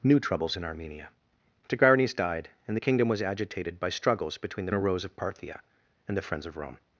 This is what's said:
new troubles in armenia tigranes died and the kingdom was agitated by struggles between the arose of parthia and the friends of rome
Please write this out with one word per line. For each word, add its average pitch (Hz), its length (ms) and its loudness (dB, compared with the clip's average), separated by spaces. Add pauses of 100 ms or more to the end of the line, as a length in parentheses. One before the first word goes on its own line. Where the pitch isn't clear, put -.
new 139 160 8
troubles 82 360 -2
in 90 80 -8
armenia 80 440 -10 (600)
tigranes 131 460 6
died 85 360 -2 (180)
and 107 80 -2
the 110 100 -2
kingdom 123 240 4
was 107 140 2
agitated 95 580 -4
by 90 100 -2
struggles 92 480 0
between 98 280 -8
the 92 80 0
arose 98 320 0
of 95 140 -12
parthia 90 420 -8 (480)
and 101 100 -2
the 92 60 0
friends 78 240 -6
of 78 100 -12
rome 67 200 -10 (220)